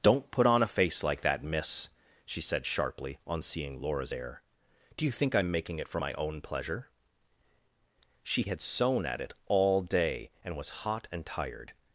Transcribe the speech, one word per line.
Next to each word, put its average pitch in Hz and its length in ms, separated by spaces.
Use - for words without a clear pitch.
"Don't 127 300
put 123 160
on 120 160
a 110 40
face - 360
like 73 180
that, 69 220
miss!" 78 460
she - 160
said 73 240
sharply 67 640
on 82 140
seeing 69 400
Laura's 69 320
air. 62 320
"Do 156 100
you 143 60
think 135 240
I'm 90 160
making 85 280
it 71 80
for - 120
my 71 180
own 76 280
pleasure?" 73 460
She - 200
had 98 180
sewn 120 460
at 62 140
it 65 140
all 98 340
day, 82 500
and 85 120
was 82 140
hot 110 280
and 85 120
tired. 62 480